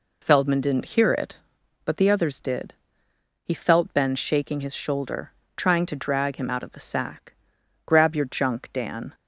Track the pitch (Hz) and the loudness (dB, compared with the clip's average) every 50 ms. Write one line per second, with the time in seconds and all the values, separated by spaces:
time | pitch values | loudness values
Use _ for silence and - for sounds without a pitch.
0 | _ _ _ _ _ - 151 139 139 143 139 139 131 139 131 131 - - - - | _ _ _ _ _ 4 4 6 6 2 0 0 0 0 0 0 -2 0 2 2
1 | 226 170 - - - - - - _ _ _ _ _ _ _ _ _ - 156 - | 4 4 2 0 -4 -8 -10 -20 _ _ _ _ _ _ _ _ _ -6 0 2
2 | 190 196 208 196 175 151 - - - 135 127 123 - - - _ _ _ _ _ | 4 4 4 2 0 -2 -2 -4 -4 -4 -4 -4 -6 -12 -16 _ _ _ _ _
3 | _ _ _ _ _ _ _ _ _ - 165 - - - 165 170 165 - _ 151 | _ _ _ _ _ _ _ _ _ -6 -6 -2 4 4 4 4 4 2 _ 0
4 | 135 135 135 - - - 156 147 143 - 151 147 139 139 - - - - 143 139 | 0 0 -2 -4 -2 -2 -2 -2 0 -2 -6 -6 -6 -6 -8 -8 -4 -4 -4 -4
5 | 135 - 120 123 156 - _ _ _ _ _ - - 185 175 170 175 - 156 139 | -4 -2 -2 -2 -2 -4 _ _ _ _ _ -2 0 0 2 2 0 -2 -4 -6
6 | - - 139 135 139 143 139 - 131 120 123 123 - - - 143 - - - 135 | -2 -2 0 0 0 -2 -2 -4 -4 -4 -4 -6 -6 -10 -14 -18 -14 -6 -4 -4
7 | 127 - 156 - _ - _ _ _ _ _ _ _ _ _ _ _ - 160 160 | -4 -4 -10 -16 _ -20 _ _ _ _ _ _ _ _ _ _ _ 2 4 4
8 | 156 160 156 151 143 131 - - 143 131 120 120 - - - 127 117 73 80 113 | 4 4 2 -2 -4 -2 -2 -2 0 0 0 -4 -8 -8 -6 -6 -6 -6 -8 -10
9 | 120 - - _ _ | -12 -12 -14 _ _